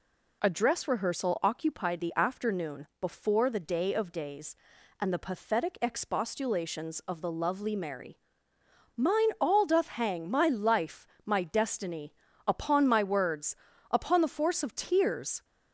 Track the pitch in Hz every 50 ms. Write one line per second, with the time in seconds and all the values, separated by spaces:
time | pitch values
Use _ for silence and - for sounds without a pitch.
0 | _ _ _ _ _ _ _ _ - 202 165 - 202 254 339 - - - 254 202
1 | 190 180 170 - - 180 180 - - 196 240 - - 311 - - 208 175 175 165
2 | 170 170 - - 180 240 - - - 233 202 180 170 151 143 131 147 _ _ _
3 | - 175 - - - 214 208 214 240 262 226 202 170 - 180 165 180 196 - 185
4 | 208 175 - 165 147 143 143 143 156 - - _ _ _ - - - _ _ _
5 | 202 190 175 165 - - 185 - - - 214 226 302 359 - - - 247 - -
6 | - _ 185 170 226 - - - 269 254 214 175 165 160 - 160 160 160 160 -
7 | _ - 175 160 165 175 165 165 165 170 190 196 208 214 214 202 175 147 135 123
8 | - - - _ _ _ _ _ _ _ _ _ _ _ _ _ _ _ _ -
9 | 247 330 415 440 440 440 - - - 196 392 415 415 294 320 330 320 - - -
10 | 233 214 185 170 165 170 226 277 330 330 254 208 202 220 226 202 165 - - -
11 | - _ _ _ _ - 208 196 180 160 - 214 220 220 - - 202 180 170 156
12 | 147 156 _ _ _ _ _ _ _ - 185 - - - 294 285 285 262 233 220
13 | 208 185 202 - 190 170 160 151 151 - - _ _ _ _ _ _ _ - -
14 | - - 349 359 330 277 - - 302 339 359 - - 226 - - - - 349 381
15 | 370 220 160 131 135 - - - _ _ _ _ _ _